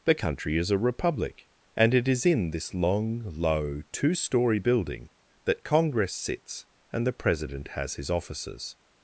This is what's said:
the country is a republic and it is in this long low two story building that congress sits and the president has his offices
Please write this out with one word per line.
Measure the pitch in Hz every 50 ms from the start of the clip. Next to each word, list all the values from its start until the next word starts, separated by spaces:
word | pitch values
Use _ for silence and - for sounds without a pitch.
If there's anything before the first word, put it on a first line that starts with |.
| _
the | 160 160
country | - - 82 71 - - 76 78
is | 82 87 98
a | 101 98
republic | 110 123 123 - - 175 156 120 82 67 - - - _ _ _ _ _ _
and | - 113 117 123
it | 127 120
is | 131 131 123 -
in | 180 165 123 90 80
this | 78 82 - - -
long | 90 87 90 98 104 110 110 113 120 117 101 78
low | 80 82 80 78 78 76 73 71 73 76 _
two | - - - 147 180
story | - - - - 120 123 120 110
building | 104 92 120 123 117 90 76 65 57 58 - _ _ _ _ _ _ _
that | - - - _
congress | - 147 160 165 156 127 113 101 87 -
sits | - - - 62 - _ - - - - _ _ _ _ _
and | - 117 117
the | 123
president | 123 - - 107 85 73 76 65 69 67 69 -
has | - 71 69 69 -
his | - 71 80
offices | 87 87 - - - - - - - - - - - _ _ _ _ _